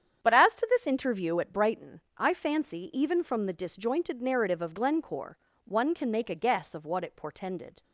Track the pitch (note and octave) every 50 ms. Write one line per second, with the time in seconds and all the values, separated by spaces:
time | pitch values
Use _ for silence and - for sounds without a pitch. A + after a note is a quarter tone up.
0 | _ _ _ _ _ A#3 A3 - - - - - - A4 B4 A#4+ - D4 C4 C4+
1 | - C4 A3+ F#3+ F3+ E3 E3 F3 D#3+ - F#3 G3 G#3 A3 A#3 - C#3+ C#3 - E3+
2 | _ _ _ - A3 C#4+ F4+ - - D4+ D4 D#4 D4 - - E3+ F3+ - - B3+
3 | D4 C#4+ D#4+ F4 E4 - B3+ A3+ G#3 F#3+ F3+ - F#3 F3 - - G3 A#3 C4 E4+
4 | E4+ - D4 A#3+ A#3+ C4 C4 B3 A3 F#3 F3+ E3 E3+ E3 E3 F#3+ A#3+ C#4 D#4 E4
5 | - - D#3 C#3 - - - _ _ _ _ _ _ - F#3 A3 B3 D4+ E4+ -
6 | D4+ A#3+ G#3+ A3 A#3+ - E3+ D#3+ - A#3+ A#3+ F#3+ D#3 - - D#3+ D#3 D3 F3 F#3
7 | F3 - _ - - D3+ - - G3+ F#3 F#3 E3 B2 B2 _ - _ _